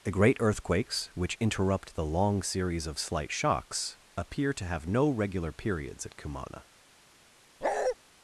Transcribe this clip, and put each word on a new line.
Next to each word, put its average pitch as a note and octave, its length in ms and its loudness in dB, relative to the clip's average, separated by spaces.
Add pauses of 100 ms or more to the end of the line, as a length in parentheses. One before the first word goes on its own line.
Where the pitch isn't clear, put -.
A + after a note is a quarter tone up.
The G#2 80 -2
great G2+ 300 6
earthquakes, - 760 0
which F2+ 240 -2
interrupt F#2+ 560 2
the E2 80 -2
long F#2 400 2
series F2 420 -2
of D#2 140 -6
slight D2+ 320 -4
shocks, - 680 -2 (180)
appear C#3 360 -2
to G#2 120 -6
have E2+ 220 -4
no B2 240 4
regular G2 400 0
periods D2+ 560 -4
at - 100 -16
Cumana. - 520 -10 (1600)